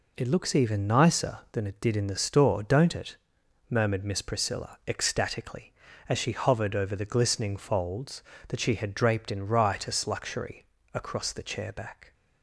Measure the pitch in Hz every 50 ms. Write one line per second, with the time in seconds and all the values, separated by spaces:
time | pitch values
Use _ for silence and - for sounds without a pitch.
0 | _ _ _ - 131 120 151 185 - - - 156 127 110 107 101 98 101 110 127
1 | 156 170 - - - - - - - _ - 117 107 98 - _ - 120 107 107
2 | 101 98 95 - - - - 147 143 120 92 95 104 - 139 147 165 170 - 87
3 | - - - _ _ _ _ _ _ _ _ _ _ _ 127 113 107 101 98 95
4 | 101 101 95 - - - 107 - - - - - - - - _ _ - - -
5 | - - - - 101 - - - - - - - - _ _ _ - - - -
6 | - - 131 - - 120 110 - - 139 131 113 107 101 101 101 98 95 104 95
7 | 107 - - 120 120 117 - - 113 101 98 - - - 110 95 87 87 90 113
8 | 139 - - - _ - - - - - - - - 135 113 - 110 101 98 -
9 | 120 117 113 110 - - 107 98 98 98 113 117 110 101 92 - - - 104 -
10 | - 107 101 - - - - 117 - - - - _ _ _ _ _ _ - 107
11 | - - - 113 - - - - - - - - 101 104 104 - 101 - - _
12 | - - _ _ _ _ _ _